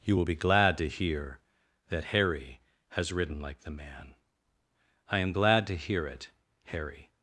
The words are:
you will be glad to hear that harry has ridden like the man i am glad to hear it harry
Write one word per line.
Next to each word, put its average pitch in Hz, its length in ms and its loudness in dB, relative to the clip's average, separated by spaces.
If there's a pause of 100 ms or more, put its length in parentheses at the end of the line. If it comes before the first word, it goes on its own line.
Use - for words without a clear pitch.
you 101 140 4
will 90 100 4
be 85 120 0
glad 92 440 4
to 80 100 -2
hear 73 520 -4 (480)
that 82 180 -4
harry 90 540 0 (300)
has 87 220 -4
ridden 78 280 -4
like 71 200 -10
the - 100 -14
man 71 440 -14 (920)
i 104 100 0
am 92 140 0
glad 104 380 4
to 95 80 -4
hear 85 300 -2
it 69 240 -12 (340)
harry 76 460 -10 (120)